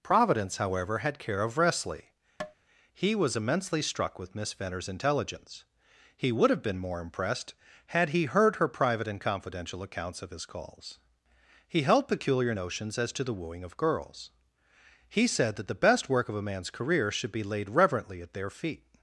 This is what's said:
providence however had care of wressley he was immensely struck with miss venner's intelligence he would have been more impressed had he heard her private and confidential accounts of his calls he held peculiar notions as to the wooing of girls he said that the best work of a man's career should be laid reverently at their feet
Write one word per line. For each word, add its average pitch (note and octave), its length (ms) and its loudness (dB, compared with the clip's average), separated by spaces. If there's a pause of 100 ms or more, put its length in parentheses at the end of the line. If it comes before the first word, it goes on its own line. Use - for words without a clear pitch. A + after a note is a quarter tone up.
providence F3 540 4
however F#2 420 0
had C#3+ 200 -2
care G2+ 220 -2
of A#2 160 0
wressley D#3+ 540 0 (800)
he G#3 220 2
was C#3 220 2
immensely D3+ 440 0
struck - 380 -2
with F2+ 160 -10
miss - 180 -6
venner's F#2 360 -6
intelligence G2 760 -4 (500)
he C3 160 0
would D3 180 4
have G#3 140 2
been F#2+ 160 -2
more F2+ 220 -4
impressed F#2 540 -4 (320)
had E3+ 240 0
he E3+ 140 2
heard G#3+ 320 4
her E3 100 4
private A#2 400 0
and G2+ 120 -4
confidential F#2 640 -4
accounts F2+ 380 -6
of F#2+ 100 -12
his E2+ 140 -10
calls - 540 -12 (680)
he D#3+ 160 0
held A#3 260 4
peculiar B2+ 440 0
notions G#2+ 480 -4
as A#2+ 140 -2
to C#3 100 -6
the B2 100 -4
wooing F2 300 -8
of F2 140 -12
girls D3 540 -4 (760)
he - 200 2
said A2+ 280 0
that G#2+ 120 -8
the A2 80 -4
best - 340 4
work B2 200 2
of G#2+ 60 -4
a G2+ 80 -2
man's G2 260 -4
career B2 420 0
should G#2+ 200 -4
be A2 120 -4
laid G2+ 260 -4
reverently A2 520 2
at F2 120 -14
their G2 160 -6
feet - 360 -8 (180)